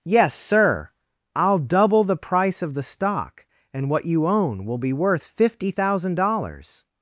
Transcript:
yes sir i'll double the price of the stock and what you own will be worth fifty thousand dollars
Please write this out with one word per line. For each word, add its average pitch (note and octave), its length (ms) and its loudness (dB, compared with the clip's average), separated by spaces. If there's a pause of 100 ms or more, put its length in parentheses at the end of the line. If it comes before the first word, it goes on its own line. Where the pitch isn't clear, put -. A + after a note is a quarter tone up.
yes F#3+ 300 4
sir D#3 560 2 (460)
i'll F#3 240 2
double G3 440 4
the F#3 140 0
price F#3 460 -2
of D3+ 100 -6
the C3+ 80 -4
stock E3+ 640 -6 (260)
and C3+ 160 -4
what D3 160 -2
you E3 220 0
own D#3+ 400 0
will A#2+ 140 -4
be C3 140 -2
worth E3+ 300 0
fifty G#3+ 500 -2
thousand F#3+ 440 -2
dollars E3 720 -4 (180)